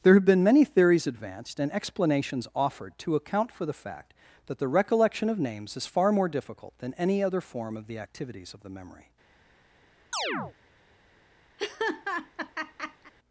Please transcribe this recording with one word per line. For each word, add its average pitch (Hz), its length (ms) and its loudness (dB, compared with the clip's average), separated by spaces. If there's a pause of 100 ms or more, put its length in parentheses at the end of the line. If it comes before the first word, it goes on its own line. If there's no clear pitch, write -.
There 185 120 10
have 196 100 6
been 185 180 6
many 254 220 6
theories 175 400 4
advanced, 107 540 -10
and 143 120 -2
explanations 147 840 -2
offered 131 440 -6
to 160 160 -4
account 208 360 -2
for - 160 -8
the 147 60 -6
fact - 420 -14 (320)
that 139 100 -8
the 139 100 -2
recollection 214 640 2
of 220 80 -4
names 110 400 -6
is 127 80 -10
far 190 260 0
more 196 160 2
difficult - 520 -8
than 127 160 -10
any 190 260 0
other 185 180 -2
form 110 380 -10
of 110 80 -12
the 110 140 -12
activities 104 560 -14
of 104 60 -20
the 101 80 -16
memory. 92 420 -18 (4000)